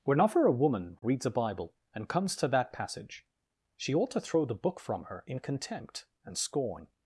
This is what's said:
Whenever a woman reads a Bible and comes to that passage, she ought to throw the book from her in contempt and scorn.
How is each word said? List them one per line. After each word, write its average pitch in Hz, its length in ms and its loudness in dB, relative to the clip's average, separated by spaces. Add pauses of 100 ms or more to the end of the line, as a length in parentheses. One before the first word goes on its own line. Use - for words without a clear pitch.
Whenever 214 440 6
a 180 40 8
woman 117 520 2
reads 127 240 2
a 117 40 2
Bible 101 440 -2 (180)
and - 160 -8
comes 185 260 0
to - 120 0
that 127 260 2
passage, - 540 -10 (500)
she - 160 -2
ought 190 160 2
to 220 120 -2
throw 160 240 0
the 117 100 -2
book - 240 -2
from 92 260 -4
her 90 220 -10
in 131 120 -6
contempt - 680 -6 (200)
and 180 100 -12
scorn. 117 520 -4 (180)